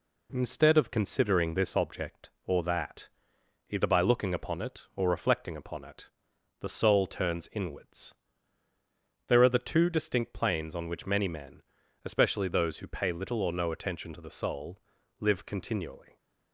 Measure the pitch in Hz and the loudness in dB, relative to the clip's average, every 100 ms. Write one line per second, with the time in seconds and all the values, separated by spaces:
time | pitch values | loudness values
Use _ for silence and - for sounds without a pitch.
0 | _ _ _ 127 123 - 156 151 127 113 | _ _ _ -4 -4 4 6 6 2 -2
1 | 101 - 104 92 82 82 95 98 80 - | 0 0 4 4 2 0 0 0 0 -4
2 | 76 _ - _ - 90 85 85 76 - | -8 _ -20 _ 0 0 2 -2 -4 -12
3 | - _ _ _ _ _ _ 101 92 90 | -18 _ _ _ _ _ _ -2 4 4
4 | 95 120 98 87 - 85 - - - - | 4 2 0 -4 -4 -6 -6 -10 -14 -2
5 | 92 87 - 123 - 78 - 76 69 - | 0 0 0 0 -2 -10 -10 -10 -10 -18
6 | - _ _ _ _ _ 98 - 110 101 | -20 _ _ _ _ _ -8 2 6 6
7 | 95 - 92 85 - 110 87 71 - - | 2 -2 -2 -2 -6 -6 -6 -8 -14 -10
8 | - _ _ _ _ _ _ _ _ _ | -10 _ _ _ _ _ _ _ _ _
9 | _ _ - 120 123 120 - 165 170 160 | _ _ 2 6 6 4 2 2 2 0
10 | - 123 117 - 110 82 80 85 82 82 | -2 -2 -2 -2 -2 0 -4 -6 -4 -6
11 | 95 101 98 80 69 73 _ _ _ _ | -2 -2 0 -4 -10 -18 _ _ _ _
12 | - - 120 - 95 90 82 - - - | -6 0 2 2 0 2 0 -2 -10 -4
13 | 95 85 90 117 92 87 85 82 92 85 | -2 -2 -4 -2 0 0 -2 -2 -6 -6
14 | - 78 80 - 98 71 76 95 _ _ | -8 -10 -10 -6 -4 -4 -8 -12 _ _
15 | _ _ 107 98 - 98 - 107 78 67 | _ _ 0 0 -2 -8 -4 -4 -4 -10
16 | - _ _ _ _ | -20 _ _ _ _